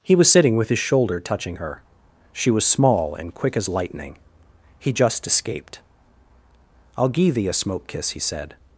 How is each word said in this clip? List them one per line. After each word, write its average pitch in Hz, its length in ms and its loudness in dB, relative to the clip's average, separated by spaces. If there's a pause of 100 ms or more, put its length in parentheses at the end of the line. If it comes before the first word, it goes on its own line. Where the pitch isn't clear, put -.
He 185 120 6
was 175 160 6
sitting 143 280 6
with 113 120 0
his 117 100 2
shoulder 101 420 0
touching 92 360 -6
her. 78 260 -10 (500)
She - 180 0
was 110 140 2
small 95 500 2
and 82 200 -10
quick - 220 -4
as 95 120 -4
lightning. 82 500 -6 (600)
He 135 140 -4
just - 340 0
escaped. - 540 -6 (1160)
"I'll 127 120 2
gi'e 165 240 2
thee 104 160 0
a 85 40 -2
smoke - 340 -6
kiss," - 240 -8
he - 80 -14
said. 73 360 -8 (220)